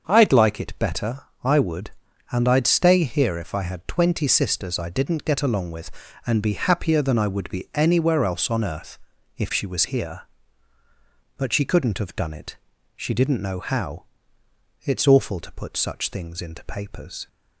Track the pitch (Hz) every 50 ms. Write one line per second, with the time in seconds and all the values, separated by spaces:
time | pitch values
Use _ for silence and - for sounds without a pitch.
0 | _ - 185 226 220 - 139 120 110 107 - - 95 - - - 110 - - -
1 | 101 110 131 135 - _ _ _ - 131 147 156 117 90 80 87 107 - - -
2 | _ _ _ _ _ _ - 120 120 123 127 131 120 - - - - 175 185 185
3 | 165 127 - 147 135 101 85 85 85 - - 101 90 87 92 90 _ - - -
4 | 170 175 170 - 151 131 - - 143 - - - 104 92 - - 85 87 87 131
5 | 135 143 165 151 - - 143 - 151 131 110 98 90 85 82 82 82 - - -
6 | - - - - - 120 113 107 101 110 101 - - - 180 - - 165 160 151
7 | 139 135 123 113 107 104 95 101 92 - - 92 - _ - 143 156 165 175 170
8 | 156 165 160 156 117 95 87 - - - 113 113 107 90 78 78 - - - -
9 | - _ _ _ _ _ _ - 107 - - - - 92 92 87 - - 135 123
10 | 87 78 80 85 - _ _ _ _ _ _ _ _ _ _ _ _ _ _ _
11 | _ _ _ _ _ _ _ - 131 123 - - 139 - - 175 131 120 98 -
12 | 104 - - - 87 78 78 76 - - - _ _ _ _ _ _ _ _ -
13 | - - 110 113 135 135 139 98 95 98 95 90 - - 139 123 95 73 73 -
14 | - _ _ _ _ _ _ _ _ _ _ _ _ _ _ _ _ 143 131 -
15 | - 139 135 135 - - 98 85 - - - - - - - - - - - -
16 | - - - 98 85 85 85 - 90 80 80 - - - - 107 104 101 - -
17 | 71 - - - - _ _ _ _ _ _ _